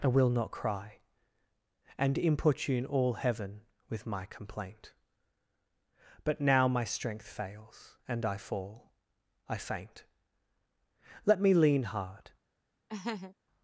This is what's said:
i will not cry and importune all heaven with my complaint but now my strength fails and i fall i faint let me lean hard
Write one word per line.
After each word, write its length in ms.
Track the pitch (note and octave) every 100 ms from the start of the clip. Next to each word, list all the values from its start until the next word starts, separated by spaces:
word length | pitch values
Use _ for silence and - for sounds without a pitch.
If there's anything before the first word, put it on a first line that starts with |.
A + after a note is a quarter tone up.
i 40 | C#3
will 240 | C3 B2+
not 180 | A#2+ A2
cry 520 | - A#2 G2 G#2 - _ _ _ _ _ _ _ _ _ -
and 200 | C#3 C3+
importune 680 | D#3+ D3 D#3+ C3+ - B2+ C3
all 260 | C#3+ B2+
heaven 480 | A2+ B2+ A#2 G2 G#2 _ _ _
with 200 | A2 A2+
my 180 | G2
complaint 680 | F#2+ - G2 - F#2+ G#2 - _ _ _ _ _ _ _ _ _ _ _ - -
but 180 | - D3
now 260 | C#3+ C3+ C3
my 160 | B2+
strength 440 | A#2 - B2 G#2+ -
fails 720 | - G2 G#2 A2 - - _ -
and 180 | A#2
i 120 | G#2+ G2
fall 560 | - G#2 F#2+ A2 - _ _ _ _ _ -
i 100 | G#2+
faint 480 | - F#2+ G2+ - _ _ _ _ _ _ _ _ _ _ - -
let 160 | - F#3+
me 140 | G3
lean 300 | F3+ D#3 C#3
hard 480 | G#2+ G#2+ F#2+ G2 - _ _ _ _ _ _ G#3+ F#3+ G#3+ F#3 _ _ _